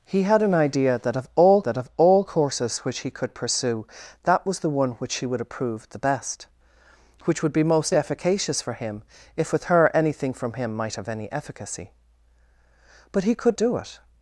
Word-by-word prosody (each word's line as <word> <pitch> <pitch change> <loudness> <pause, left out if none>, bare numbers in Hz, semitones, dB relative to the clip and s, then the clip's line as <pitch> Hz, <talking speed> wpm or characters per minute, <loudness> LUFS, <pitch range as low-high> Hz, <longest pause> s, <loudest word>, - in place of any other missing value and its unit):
He 195 0 0
had 215 +2 +5
an 210 -3 +3
idea 135 -6 +3
that 120 +1 -3
of 130 +1 -5
all 190 +5 +8
that 200 - -3
of 125 +1 -6
all 190 +5 +7
courses 140 - -1
which 130 -2 -5
he 135 - -6
could 130 - -7
pursue 120 -2 -1 0.4
that 180 +2 +2
was 190 -2 -2
the 165 - -1
one 135 -4 0
which 120 +2 -8
she 130 - -2
would 125 -1 -3
approve 115 -1 -7
the - - -14
best, 135 -4 -3 0.8
which 170 -1 0
would 160 - 0
be 155 - +3
most 155 -1 +2
efficacious 155 +2 0
for 120 - -5
him, 110 -2 -9 0.3
if 160 0 -2
with 155 - -1
her 170 -4 +6
anything 155 -4 0
from 125 -2 -7
him 120 -2 -5
might 110 -1 -5
have - - -9
any 110 -2 -8
efficacy. 145 +1 -9 1.2
But 195 -1 -1
he 235 +2 +3
could 235 +1 +1
do 235 +3 +1
it. - - -10
145 Hz, 200 wpm, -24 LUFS, 125-170 Hz, 1.2 s, all